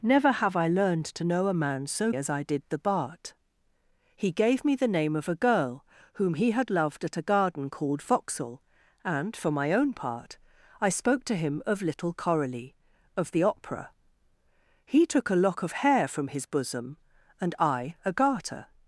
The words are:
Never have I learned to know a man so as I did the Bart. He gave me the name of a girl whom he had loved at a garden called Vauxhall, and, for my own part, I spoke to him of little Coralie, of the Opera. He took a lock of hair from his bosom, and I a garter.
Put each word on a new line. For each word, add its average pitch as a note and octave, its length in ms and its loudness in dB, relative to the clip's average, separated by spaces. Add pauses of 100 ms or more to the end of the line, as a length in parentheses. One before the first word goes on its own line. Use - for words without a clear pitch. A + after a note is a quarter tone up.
Never C4+ 280 6
have G3+ 240 0
I E3 120 4
learned F3 460 2
to - 100 -6
know F3 220 2
a G3 80 0
man C#3+ 320 0
so A3 300 -2
as C#3 120 -4
I D3 140 -2
did D3 280 -2
the D#3 100 -4
Bart. E3+ 560 -4 (800)
He F#3+ 160 -2
gave A#3 340 0
me C#4+ 100 4
the B3+ 120 0
name D#3 280 0
of D3+ 140 -4
a E3+ 100 -2
girl D#3 460 0 (280)
whom F#3 200 0
he G#3+ 180 2
had B3 200 -2
loved D#3+ 320 0
at - 140 -6
a D#3+ 100 -6
garden F#3 420 2
called C#3+ 320 -4
Vauxhall, - 640 -4 (400)
and, F#3 320 -4
for - 160 -2
my C#3+ 200 0
own B3+ 220 2
part, - 440 -8 (440)
I G#3 80 4
spoke B3+ 360 0
to A#3 100 -2
him D#3 320 -2
of G#3 160 0
little E3+ 300 -2
Coralie, C3+ 600 -2 (420)
of E3+ 140 -2
the E3 140 2
Opera. - 480 -2 (960)
He D#4+ 180 6
took - 240 0
a F#3+ 60 2
lock F3+ 260 2
of - 220 -6
hair C4 240 4
from C#3 220 -6
his C#3 180 -8
bosom, B2+ 500 -4 (420)
and F3 200 -2
I C#3 340 0 (100)
a F#3+ 100 -2
garter. C4 540 -2 (200)